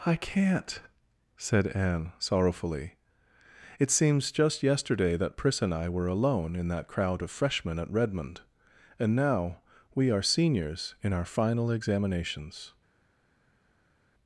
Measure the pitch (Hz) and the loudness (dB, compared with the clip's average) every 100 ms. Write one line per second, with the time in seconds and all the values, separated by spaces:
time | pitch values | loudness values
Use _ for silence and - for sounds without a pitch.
0 | 170 165 - 196 190 180 - - - _ | 0 0 0 0 2 2 -2 -14 -16 _
1 | _ _ _ - - 107 98 98 95 85 | _ _ _ -14 2 2 2 0 0 0
2 | 82 - - 95 90 85 87 76 78 _ | -4 -8 0 2 2 2 -6 -6 -8 _
3 | _ _ _ _ - - - - 143 - | _ _ _ _ -20 -20 -20 -2 0 4
4 | 151 143 - - 156 - 135 139 - 107 | 4 4 0 2 2 2 0 0 0 2
5 | 90 85 90 - 139 - 98 82 85 90 | 2 2 -2 0 -2 0 -2 -2 -2 -2
6 | 90 92 135 117 80 87 87 85 - - | -2 0 0 0 -2 -4 -2 -4 -4 -4
7 | 95 90 85 - 139 - 87 82 82 107 | -2 -2 -6 -2 -2 -2 -4 -6 -2 0
8 | 120 92 67 85 - _ _ _ - - | 0 -2 -8 -12 -20 _ _ _ -20 -2
9 | 110 117 143 110 87 87 _ - _ - | 0 2 2 0 -2 -8 _ -20 _ 0
10 | 131 101 - - 165 117 76 80 - - | 2 2 2 2 4 2 -2 -6 -12 -6
11 | 104 90 85 - 113 117 117 113 110 101 | -2 -2 -2 0 0 2 0 0 0 0
12 | 101 90 85 73 76 - - _ _ _ | 2 0 -4 -8 -12 -16 -20 _ _ _
13 | _ _ _ _ _ _ _ _ _ _ | _ _ _ _ _ _ _ _ _ _
14 | _ _ | _ _